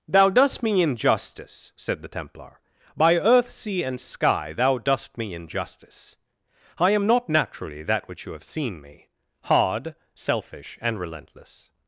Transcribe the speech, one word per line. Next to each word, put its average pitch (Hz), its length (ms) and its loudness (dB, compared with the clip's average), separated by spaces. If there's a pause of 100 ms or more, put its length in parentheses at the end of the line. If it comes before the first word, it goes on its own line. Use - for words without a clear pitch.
"Thou 196 220 6
dost 262 340 4
me 214 180 4
injustice," - 920 0
said 82 280 -4
the 90 60 -12
Templar; 76 520 -12 (360)
"by 165 200 4
earth, 240 340 4
sea, 190 320 -4
and 127 160 -4
sky, 82 540 -2
thou 127 260 2
dost 135 380 -2
me 107 180 -6
injustice! - 840 -10 (600)
I 185 120 4
am 208 160 2
not 240 220 2
naturally 90 540 -2
that 104 240 -2
which - 180 -14
you 87 80 -8
have 78 100 -12
seen 113 380 -6
me, 71 280 -20 (340)
hard, 120 520 2 (200)
selfish, - 640 -6
and 113 180 -2
relentless. 82 680 -10 (180)